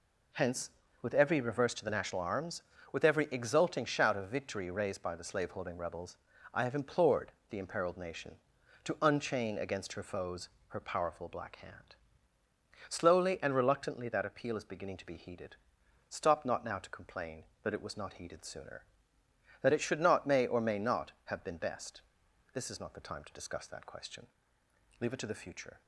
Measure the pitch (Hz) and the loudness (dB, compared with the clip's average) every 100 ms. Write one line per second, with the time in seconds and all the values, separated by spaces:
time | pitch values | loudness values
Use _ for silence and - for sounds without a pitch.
0 | _ _ _ - 131 131 - _ _ _ | _ _ _ 2 2 2 -8 _ _ _
1 | 120 139 143 160 117 107 120 - 107 104 | 0 4 4 4 2 2 2 0 -2 -2
2 | 92 95 87 113 170 - _ - - 139 | -2 -2 0 -2 -2 -10 _ -20 -6 4
3 | 156 151 - 127 117 151 175 - 117 - | 6 6 0 -2 2 4 4 2 -4 4
4 | 120 101 95 135 139 107 90 92 101 98 | 4 4 -2 -6 -4 -4 -2 0 -2 -2
5 | 92 85 87 101 87 98 90 87 85 85 | -6 -6 -6 -2 -2 -4 -8 -6 -6 -6
6 | 87 - _ _ - 101 123 143 139 - | -10 -14 _ _ -6 -2 0 -2 -2 4
7 | 165 92 - _ _ 107 95 107 90 92 | 6 6 0 _ _ -8 -4 -2 -2 -4
8 | 87 82 - - _ _ _ - - 156 | -10 -10 -14 -18 _ _ _ -10 -6 4
9 | 156 147 - 131 113 104 92 98 - - | 4 4 0 -2 0 -2 -2 -4 -4 -10
10 | - 101 90 90 - _ _ 104 - 95 | -6 -4 -4 -6 -10 _ _ -10 -4 -2
11 | 85 - 85 87 82 - 92 98 - - | -2 -4 -12 -10 -12 -16 -18 -20 -20 -20
12 | _ _ _ _ _ _ _ - - - | _ _ _ _ _ _ _ -20 -10 4
13 | 170 180 180 185 143 131 123 139 - - | 6 8 4 0 2 4 4 4 -2 -6
14 | 120 104 98 - 120 110 - 90 98 92 | -2 -2 -2 -6 -4 -4 -6 -10 -8 -10
15 | - 82 - 87 73 - _ _ _ _ | -12 -12 -12 -12 -14 -18 _ _ _ _
16 | _ - 160 151 131 117 117 95 - - | _ 2 4 4 4 0 0 -6 -6 -14
17 | 87 95 82 80 - _ 107 101 104 - | -10 -8 -8 -10 -18 _ -4 -2 -6 -8
18 | 98 - 87 80 - 76 67 - _ _ | -8 -8 -14 -12 -12 -12 -12 -16 _ _
19 | _ _ _ _ _ - 131 147 - 156 | _ _ _ _ _ 2 4 4 2 4
20 | 175 147 139 135 123 120 113 104 110 101 | 6 6 6 4 4 2 2 2 2 0
21 | 69 _ - 95 - 85 95 - - - | -2 _ -8 -6 -6 -4 -6 -6 -12 -16
22 | _ _ _ _ _ 131 - 104 87 - | _ _ _ _ _ -8 -8 -8 -10 -12
23 | - 76 73 - - - - - - - | -10 -10 -10 -14 -8 -8 -8 -14 -14 -14
24 | - - - _ _ _ _ _ _ _ | -14 -16 -18 _ _ _ _ _ _ _
25 | 117 127 110 107 90 - - - | -2 -2 -6 -6 -8 -12 -16 -18